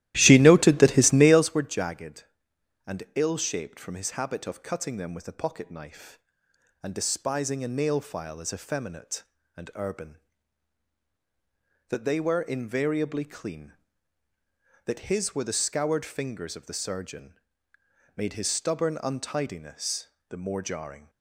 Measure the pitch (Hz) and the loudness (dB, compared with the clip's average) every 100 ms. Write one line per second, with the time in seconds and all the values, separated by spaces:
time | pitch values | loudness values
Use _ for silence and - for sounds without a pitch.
0 | _ - - 131 143 175 - 147 135 - | _ 4 10 12 12 10 8 8 6 8
1 | 123 135 151 160 151 156 139 - 87 82 | 6 8 8 8 4 -2 -4 -4 -6 -8
2 | 80 - _ _ _ _ _ _ - 95 | -14 -16 _ _ _ _ _ _ -12 -10
3 | - - 156 160 - 90 76 - - 90 | -6 -2 -2 -2 -4 -6 -8 -14 -12 -8
4 | 98 - 131 117 - - - 175 - 110 | -8 -6 -6 -6 -8 -12 -8 -6 -6 -8
5 | 87 87 - - 160 - - 85 76 - | -8 -10 -12 -6 -8 -6 -14 -14 -16 -18
6 | - - _ _ _ _ _ _ 95 98 | -20 -20 _ _ _ _ _ _ -10 -6
7 | - - 135 143 139 135 123 127 151 147 | -6 -4 -4 -4 -4 -6 -6 -4 -2 -2
8 | 143 90 80 80 82 95 - 147 110 82 | -4 -10 -10 -10 -10 -10 -8 -8 -8 -12
9 | - - - _ _ - 87 - 98 95 | -12 -14 -14 _ _ -18 -16 -8 -8 -8
10 | 78 76 _ _ _ _ _ _ _ _ | -16 -18 _ _ _ _ _ _ _ _
11 | _ _ _ _ _ _ _ _ _ 123 | _ _ _ _ _ _ _ _ _ -6
12 | 117 156 160 170 - 131 117 123 147 156 | -2 -2 0 -2 -4 -8 -4 -2 -2 -2
13 | 151 147 147 - 107 78 73 _ _ _ | -4 -6 -8 -10 -10 -10 -16 _ _ _
14 | _ _ _ _ _ _ _ _ - 120 | _ _ _ _ _ _ _ _ -8 -8
15 | - 202 185 143 120 - - 151 151 156 | -4 -4 -2 -6 -4 -4 -4 -2 -2 -4
16 | - - 135 107 82 82 - - - 95 | -4 -8 -8 -8 -10 -12 -12 -10 -6 -8
17 | 92 80 69 _ _ _ _ _ _ _ | -8 -14 -18 _ _ _ _ _ _ _
18 | _ - 104 113 98 - - 160 160 156 | _ -6 -6 -4 -4 -2 -2 -2 -2 -2
19 | 135 135 - 147 143 87 76 - - - | -6 -6 -6 -6 -6 -8 -14 -10 -8 -8
20 | - _ _ 90 95 98 92 87 76 71 | -10 _ _ -10 -6 -6 -6 -8 -10 -14
21 | 76 _ | -20 _